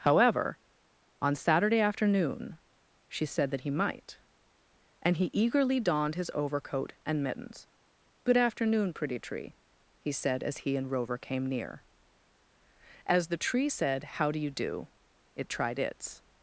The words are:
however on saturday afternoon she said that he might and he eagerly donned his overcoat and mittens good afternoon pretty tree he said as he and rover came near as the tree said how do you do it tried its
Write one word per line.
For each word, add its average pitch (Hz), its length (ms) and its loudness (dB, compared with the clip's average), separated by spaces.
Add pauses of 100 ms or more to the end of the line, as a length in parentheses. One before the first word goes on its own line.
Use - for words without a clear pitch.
however 170 560 6 (640)
on 143 140 2
saturday 196 440 4
afternoon 202 760 0 (500)
she - 200 -4
said 139 240 0
that 135 160 -4
he - 20 0
might - 480 -4 (840)
and 175 180 2
he 175 140 0
eagerly 254 480 2
donned 151 360 0
his 180 180 -4
overcoat 143 600 -2 (120)
and 151 180 0
mittens - 440 -8 (560)
good 240 140 4
afternoon 220 580 2
pretty 127 240 -4
tree - 340 -10 (460)
he 151 120 -4
said 131 300 -2
as 131 240 -6
he 135 100 2
and 131 140 -4
rover 123 300 -2
came 131 260 -4
near 127 380 -6 (1200)
as 175 220 2
the 170 100 -2
tree 269 320 0
said 139 540 -2
how 151 100 4
do 156 80 -2
you 147 120 -2
do 85 360 -4 (480)
it - 140 -8
tried 123 320 -4
its - 420 -8 (200)